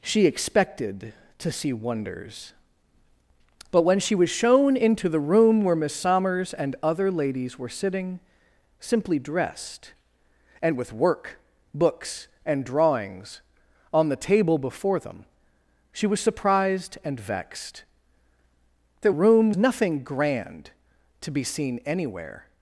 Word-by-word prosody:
She 215 -4 +3
expected 115 - -1 0.2
to 165 - -5
see 145 -4 -4
wonders, 115 -2 -8 1.2
but 170 -2 +5
when 185 +3 +4
she 190 +3 0
was 175 -3 +4
shown 265 +6 +5
into 225 -5 +2
the 160 -2 0
room 215 +8 +5
where 180 -3 +3
Miss 150 -2 -3
Somers 185 +2 0
and 140 -3 -5
other 195 +5 +1
ladies 130 -6 -4
were 125 -2 -9
sitting, 185 0 -5 0.6
simply 200 -10 -1
dressed, 150 +6 -6 0.7
and 165 0 +1
with 125 -2 -7
work, 110 - -1 0.3
books - - -2 0.2
and 140 -3 -2
drawings 110 -9 -1 0.5
on 155 -1 +4
the 135 - -1
table 185 -1 +3
before 170 +8 -2
them, - - -16 0.7
she 215 - -1
was 210 -1 0
surprised 195 -3 +1
and 145 -5 -6
vexed. 105 - -9 1.2
There 210 - +4
room 220 +4 +6
nothing 215 - +1
grand 140 -4 -4 0.5
to 160 - -8
be 140 -2 -2
seen 130 -3 -4
anywhere. 155 0 -6
170 Hz, 125 wpm, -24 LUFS, 140-195 Hz, 1.2 s, room